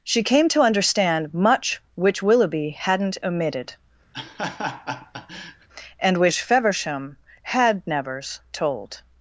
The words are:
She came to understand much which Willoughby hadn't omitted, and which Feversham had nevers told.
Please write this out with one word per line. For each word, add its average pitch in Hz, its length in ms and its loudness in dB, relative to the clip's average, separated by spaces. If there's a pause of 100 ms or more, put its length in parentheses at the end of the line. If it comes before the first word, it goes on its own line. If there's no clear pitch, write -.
She 233 200 0
came 294 260 4
to 302 120 4
understand 185 680 2
much 202 480 2 (140)
which 190 300 0
Willoughby 170 480 2
hadn't 190 520 -2
omitted, 160 520 -4 (2250)
and 185 180 2
which 175 240 2
Feversham 165 760 0 (260)
had 233 420 0
nevers 135 540 -4 (140)
told. 131 480 -4 (200)